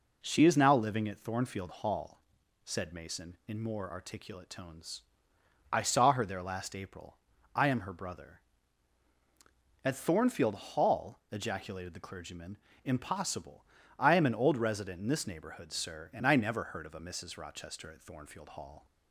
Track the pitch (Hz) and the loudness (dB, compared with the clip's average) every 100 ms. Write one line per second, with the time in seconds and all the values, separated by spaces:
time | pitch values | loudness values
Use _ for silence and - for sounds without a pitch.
0 | _ _ - - 160 143 135 135 107 107 | _ _ -2 8 8 10 8 8 4 -2
1 | 107 101 - 117 127 104 90 - 107 90 | -2 -4 -4 -2 -2 -4 -6 -4 -2 -2
2 | 78 - _ _ _ _ - - 82 85 | -6 -16 _ _ _ _ -6 -6 -4 -8
3 | 82 - 85 90 - 107 110 107 95 90 | -10 -10 -12 -16 -10 -6 -4 -4 -6 -10
4 | - 107 - 95 90 - 87 80 - - | -12 -14 -12 -14 -14 -14 -14 -14 -14 -14
5 | _ _ _ _ _ _ _ 85 - - | _ _ _ _ _ _ _ -2 2 6
6 | 127 127 98 95 90 92 - 98 98 87 | 6 6 0 -4 -6 -6 -8 -10 -12 -14
7 | 80 _ _ _ _ - 143 123 98 85 | -20 _ _ _ _ 2 2 2 -4 -8
8 | 92 80 69 87 _ _ _ _ _ _ | -10 -10 -16 -20 _ _ _ _ _ _
9 | _ _ _ _ _ _ _ _ 135 131 | _ _ _ _ _ _ _ _ -4 0
10 | - 180 247 - 117 101 - - 196 120 | 2 4 4 4 2 2 -6 2 4 4
11 | 80 - _ 104 110 98 - 95 90 85 | -2 -16 _ -6 -4 -4 -6 -8 -8 -12
12 | - 95 85 87 85 104 _ _ - 127 | -12 -12 -12 -12 -12 -14 _ _ -2 -2
13 | - 190 180 101 78 - _ _ - - | 0 -2 -2 -6 -10 -20 _ _ -20 4
14 | 135 180 143 110 135 139 113 101 95 90 | 6 8 6 4 4 4 2 0 -4 -4
15 | 107 143 - 82 78 - 85 - - 80 | -2 -2 -2 -8 -12 -14 -10 -8 -6 -10
16 | 82 113 127 147 107 113 85 87 78 80 | -12 0 4 4 4 -2 -6 -10 -10 -12
17 | 85 - 87 - 78 - 78 - 80 80 | -10 -10 -10 -12 -12 -12 -14 -14 -14 -18
18 | - 80 73 - 76 - 69 76 _ _ | -18 -16 -16 -18 -16 -14 -14 -16 _ _
19 | _ | _